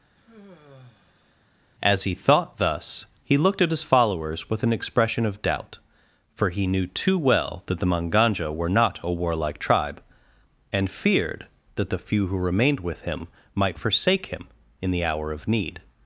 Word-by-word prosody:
As 100 -1 +4
he 95 -3 -1
thought - - +3
thus - - -1 0.2
he 140 - +3
looked 190 +5 +3
at 170 - +4
his 160 -1 0
followers 90 - +2
with 110 0 -2
an 115 - +3
expression 115 0 +1
of 105 -1 -3
doubt - - -3 0.6
for - - 0
he 95 +1 -2
knew 95 -1 0
too 190 - 0
well 125 - +1
that 95 -2 -3
the - - -1
Manganja 90 -1 +2
were 85 +2 -3
not 115 +4 +3
a 85 - -3
warlike 80 -3 -2
tribe, - - +1 0.7
and 95 -1 +1
feared - - 0 0.3
that - - -3
the - - -2
few 100 -3 -1
who 95 +1 -3
remained 100 +11 +2
with 85 -6 -7
him - - -6 0.3
might 95 -3 +1
forsake 185 - +3
him - - -10 0.3
in 95 0 -3
the 90 -1 0
hour 75 -1 -2
of 75 - -11
need. 105 -7 -1
95 Hz, 165 wpm, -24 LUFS, 85-115 Hz, 0.7 s, As